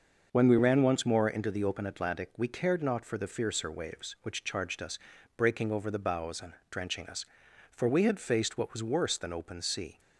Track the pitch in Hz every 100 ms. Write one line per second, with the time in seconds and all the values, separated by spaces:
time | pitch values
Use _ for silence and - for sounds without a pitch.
0 | _ _ _ 127 123 117 123 135 131 131
1 | 123 113 110 110 107 98 101 98 101 -
2 | 87 87 92 - 120 - 180 180 143 117
3 | - 107 98 - 110 - 80 82 82 -
4 | - - 110 - - 104 90 - 85 -
5 | - - - - 117 113 110 107 104 101
6 | 98 85 82 82 87 - _ 98 90 -
7 | - 87 - - - - - - 120 151
8 | 214 208 - 113 110 - 117 110 113 151
9 | 156 - 85 85 - 87 - - 80 -
10 | _